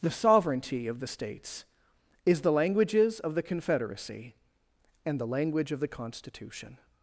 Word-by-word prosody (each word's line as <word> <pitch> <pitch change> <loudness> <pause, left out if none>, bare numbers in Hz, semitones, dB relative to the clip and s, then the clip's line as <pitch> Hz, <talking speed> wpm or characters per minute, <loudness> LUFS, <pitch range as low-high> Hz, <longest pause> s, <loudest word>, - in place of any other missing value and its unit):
"The 165 - 0
sovereignty 135 - +3
of 115 +1 -5
the 130 - -7
States" 120 - -9 0.6
is 175 -3 +4
the 170 -3 +3
languages 215 +7 +3
of 160 -1 -5
the 170 - 0
Confederacy, 115 - -4 0.7
and 150 -3 -2
the 120 - -4
language 155 +4 -1
of 150 -2 -5
the 150 - -1
Constitution. 120 -2 -13
150 Hz, 145 wpm, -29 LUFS, 125-170 Hz, 0.7 s, is